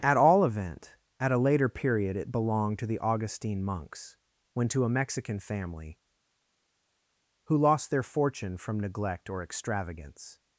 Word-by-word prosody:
At 140 Hz, +1 st, +6 dB
all 180 Hz, +6 st, +9 dB
event, 105 Hz, -, -3 dB, 0.2 s
at 130 Hz, 0 st, +1 dB
a 125 Hz, -, +4 dB
later 135 Hz, +1 st, +4 dB
period 110 Hz, -6 st, -1 dB
it 100 Hz, +5 st, -6 dB
belonged 110 Hz, -3 st, 0 dB
to 115 Hz, -, -5 dB
the 110 Hz, 0 st, -2 dB
Augustine 110 Hz, -2 st, -2 dB
monks, 95 Hz, -6 st, -8 dB, 0.4 s
when 120 Hz, -1 st, 0 dB
to 130 Hz, +2 st, +2 dB
a 120 Hz, -, +1 dB
Mexican 130 Hz, -4 st, -2 dB
family, 85 Hz, -6 st, -8 dB, 1.5 s
who 155 Hz, -, +3 dB
lost 150 Hz, -1 st, +4 dB
their 140 Hz, -4 st, +1 dB
fortune 130 Hz, -, -2 dB
from 105 Hz, +2 st, -5 dB
neglect 100 Hz, -2 st, -5 dB
or 95 Hz, -1 st, -6 dB
extravagance. 85 Hz, -6 st, -7 dB
110 Hz, 145 wpm, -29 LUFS, 95-130 Hz, 1.5 s, all